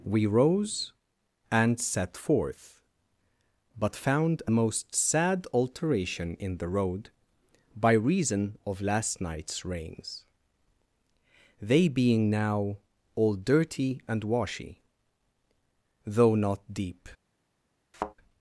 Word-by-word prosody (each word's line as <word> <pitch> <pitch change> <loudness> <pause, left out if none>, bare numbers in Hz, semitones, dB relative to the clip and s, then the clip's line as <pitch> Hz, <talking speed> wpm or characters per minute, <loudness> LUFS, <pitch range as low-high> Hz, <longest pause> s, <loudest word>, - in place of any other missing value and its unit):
We 110 +2 +1
rose, 160 - +2 0.6
and 115 +1 +4
set 95 -7 -2
forth, - - -2 1.0
but 105 -1 -2
found 155 +4 +1
a 110 - +2
most 115 0 +1
sad 180 +4 +3
alteration 110 - -1
in 95 -4 -6
the 85 - -6
road 95 +1 -3 0.6
by 115 +2 +4
reason 110 - +2
of 100 -1 -6
last 105 +1 -1
night's 80 -3 -6
rains, 85 -3 -9 1.4
they 150 - +5
being 120 -6 +3
now 105 -1 -1 0.4
all 110 -2 +2
dirty 135 +4 +1
and 110 -1 -3
washy, 115 +1 -4 1.2
though 110 +1 +5
not 100 -1 -2
deep. 95 -4 -8
110 Hz, 100 wpm, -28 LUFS, 100-125 Hz, 1.4 s, they